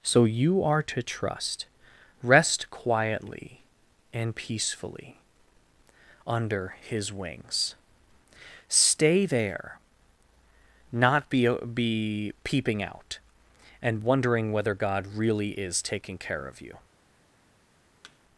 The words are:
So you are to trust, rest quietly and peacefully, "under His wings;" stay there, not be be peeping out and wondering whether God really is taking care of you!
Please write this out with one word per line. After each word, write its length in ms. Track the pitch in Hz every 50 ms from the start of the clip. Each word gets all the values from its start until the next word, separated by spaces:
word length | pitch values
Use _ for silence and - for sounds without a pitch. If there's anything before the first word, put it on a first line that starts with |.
| -
So 200 | - - 123 120
you 400 | 110 110 120 131 160 190 190 170
are 180 | 156 151 156 151
to 200 | - - 127
trust, 640 | 120 - - - - - - - - - - - - _ _ _ - - - - - - _ _
rest 440 | - 120 131 151 165 - - - - -
quietly 880 | - - - 120 117 110 110 110 110 - - 101 - - - - - - - _ _ _ _ _ _ _ _ _ -
and 200 | 117 113 113 110
peacefully, 840 | - - - 113 104 - - - - - 101 - - - - - - _ _ _ _ _ _ _ _ _ _ _ _ _ - _ _ - - - _ -
"under 480 | - 117 117 113 107 107 98 92 92 - -
His 320 | - - 123 110 101 101
wings;" 600 | 101 95 95 85 67 - - - - - - - - - _ _ _ _ _ _ - - _ _ - - - - - - -
stay 580 | _ - - - - - - 156 151 170 196 202
there, 540 | 180 143 120 110 98 87 - - - - - _ _ _ _ _ _ _ _ _ _ _ _ _ _ _ _ - _ _ _ - -
not 380 | - 120 123 123 143 147 - _
be 180 | - 131 120 117 123 - - 120 117
be 600 | 123 120 113 113 110 107 107 107 104 107 101 - _ _
peeping 400 | - 147 135 123 127 110 104 98
out 360 | - - - - _ - - _ _ _ _ _ _ _ _ - - - -
and 220 | - 120 113 107 107
wondering 480 | 117 135 135 123 123 120 113 110 107
whether 240 | 107 107 104 113 101
God 320 | 98 110 98 98 98 95 98 104
really 360 | 107 110 113 110 104 104 104
is 300 | 95 98 101 90 87 -
taking 360 | - - 110 98 - - 95
care 280 | 87 - - 90 76 67
of 160 | 67 - -
you! 180 | - 57 - - - _ _ _ _ _ _ _ _ _ _ _ _ _ _ _ _ _ _ _ _ _ _ _ - - _ _ _ _ _